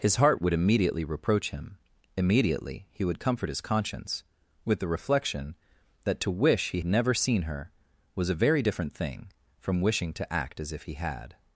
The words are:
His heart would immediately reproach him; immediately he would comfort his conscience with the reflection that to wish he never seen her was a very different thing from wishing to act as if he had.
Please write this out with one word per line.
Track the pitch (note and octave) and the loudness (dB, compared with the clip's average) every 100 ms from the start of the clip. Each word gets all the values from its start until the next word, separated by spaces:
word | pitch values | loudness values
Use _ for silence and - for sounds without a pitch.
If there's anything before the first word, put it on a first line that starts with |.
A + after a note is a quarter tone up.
His | A2 | 2
heart | G#2 C#3+ B2+ | 4 4 6
would | F2 | 2
immediately | E2 F#2 A2+ F2+ - | 4 4 4 4 0
reproach | D#2 D#2 - G#2 - | -4 -2 2 2 0
him; | D2 D#2 - _ _ _ - | -8 -10 -16 _ _ _ 0
immediately | F#2 A#2 G2+ D2 - C2+ - | 4 4 4 0 -4 -10 -14
he | - | -4
would | F#2 E2 | -2 0
comfort | C3 B2 D#2 | -2 -2 -4
his | C#2 | -6
conscience | - A2 G#2 - - - _ _ _ _ | -2 -2 -2 -8 -8 -10 _ _ _ _
with | - G#2 | -2 0
the | F2 | 0
reflection | E2 - C#3 - D2 C#2 - _ _ _ _ - | -2 0 0 0 -8 -8 -12 _ _ _ _ -4
that | F#2+ | -2
to | G#2 | -2
wish | F#2 D3+ A2+ - | 2 2 2 0
he | F2+ | -2
never | F2 G#2 A#2+ | 2 2 2
seen | A#2+ - A2 | 0 0 0
her | D#2+ D2 C#2+ _ _ _ _ | 0 -6 -10 _ _ _ _
was | - F2+ | -4 -2
a | |
very | D#2+ B2 D#3 | 2 2 2
different | A2 - D#2+ | 0 -2 -6
thing | - D2+ G1+ - _ _ _ | -4 -6 -6 -14 _ _ _
from | - F2+ | -2 2
wishing | F#2+ A2 E2+ | 2 0 -4
to | D2+ F#2 | -6 -4
act | E2+ B1+ - | -4 -4 -8
as | D2+ | -8
if | D2+ | -8
he | - | -10
had. | D2+ E2 B1+ A#1 - _ | -6 -6 -6 -12 -18 _